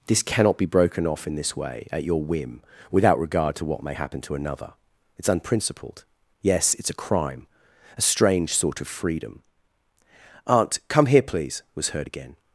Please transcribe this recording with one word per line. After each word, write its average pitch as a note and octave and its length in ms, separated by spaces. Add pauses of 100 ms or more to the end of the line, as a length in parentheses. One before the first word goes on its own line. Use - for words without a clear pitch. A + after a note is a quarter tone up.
This - 160
cannot G#2 340
be F#2+ 80
broken F2 400
off D#2 220
in D#2 80
this D2+ 200
way, B1+ 360
at D2+ 120
your E2 180
whim, D2 400 (300)
without F#2+ 280
regard D#2+ 380
to E2+ 80
what D2+ 180
may D2 100
happen C#2 320
to D2 120
another! C#2+ 380 (440)
It's - 120
unprincipled... - 760 (360)
yes, F#2 340
it's - 160
a - 100
crime; C#2+ 480 (480)
a - 40
strange F#2 540
sort - 260
of - 60
freedom!' D#2 560 (1040)
'Aunt, A#2 400
come D3+ 200
here C3 160
please,' D2+ 400 (120)
was D2+ 140
heard D2 200
again. C2 300 (180)